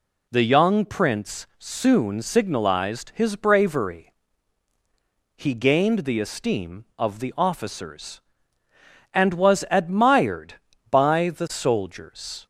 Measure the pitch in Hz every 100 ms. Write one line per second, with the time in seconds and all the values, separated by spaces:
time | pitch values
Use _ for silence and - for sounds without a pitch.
0 | _ _ _ 123 113 139 175 208 196 -
1 | 165 107 104 - - _ - - 254 240
2 | 104 104 113 233 196 131 104 92 95 117
3 | - - 226 202 208 202 202 143 98 85
4 | _ _ _ _ _ _ _ _ _ _
5 | _ _ _ _ 151 117 131 156 208 226
6 | 135 110 104 - 233 143 85 92 - -
7 | 113 104 127 - 185 170 107 - 85 73
8 | - - _ _ _ _ _ _ _ _
9 | _ 185 190 170 196 196 - 185 170 196
10 | 240 269 123 82 78 - _ _ _ 135
11 | 143 160 175 156 170 - 139 113 92 -
12 | 80 - - -